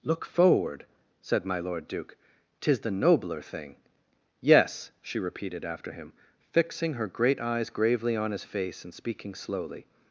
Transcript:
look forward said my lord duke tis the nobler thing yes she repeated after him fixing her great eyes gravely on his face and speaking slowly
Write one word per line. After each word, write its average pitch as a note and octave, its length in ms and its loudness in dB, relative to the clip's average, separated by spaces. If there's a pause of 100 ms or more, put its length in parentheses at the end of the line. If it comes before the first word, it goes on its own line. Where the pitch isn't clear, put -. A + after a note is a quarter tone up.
look D#3+ 220 -2
forward G2+ 600 4 (340)
said G2 260 0
my F#2 140 0
lord F2 280 -4
duke E2+ 280 -8 (440)
tis C#3 200 2
the A2+ 100 -4
nobler G2 520 2
thing D2+ 340 -10 (640)
yes C3+ 500 4 (100)
she - 180 -6
repeated F2 460 -6
after E2 280 -6
him D#2+ 200 -14 (400)
fixing E3 420 0
her A2+ 120 -2
great B2 340 0
eyes A#2 300 -2
gravely A2+ 440 2
on G#2+ 160 -2
his G2+ 140 -6
face F#2 400 -4
and F2+ 80 -12
speaking - 420 -8
slowly D#2+ 520 -8 (240)